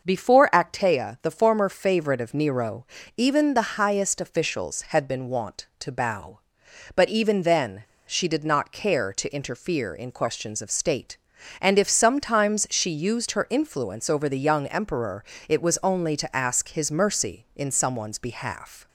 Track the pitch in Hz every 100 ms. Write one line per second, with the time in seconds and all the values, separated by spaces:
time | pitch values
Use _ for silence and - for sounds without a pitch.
0 | 175 190 - 254 285 175 165 - 190 143
1 | 107 113 165 - 226 220 196 - 196 180
2 | 147 131 117 143 151 127 113 104 - -
3 | - - 254 285 294 247 208 - 202 202
4 | 196 - 175 - 156 - 82 - - 160
5 | 135 131 127 127 104 - - _ - 127
6 | 120 104 78 - _ _ _ - - -
7 | 180 220 214 202 170 165 120 95 - _
8 | - - 175 156 151 147 - - 214 151
9 | 98 101 - 143 131 120 - 165 104 82
10 | 123 - 120 - 113 107 107 - - 127
11 | - - _ _ - - 185 196 196 -
12 | 233 285 - 226 208 214 - - 185 151
13 | 185 233 226 208 - 254 311 - 110 107
14 | - 151 147 135 143 151 139 175 214 135
15 | 113 98 - - - 151 170 165 190 185
16 | 165 151 160 131 127 - - - 143 151
17 | 202 - 104 82 _ - 139 - 135 123
18 | 107 107 123 - 123 - - - -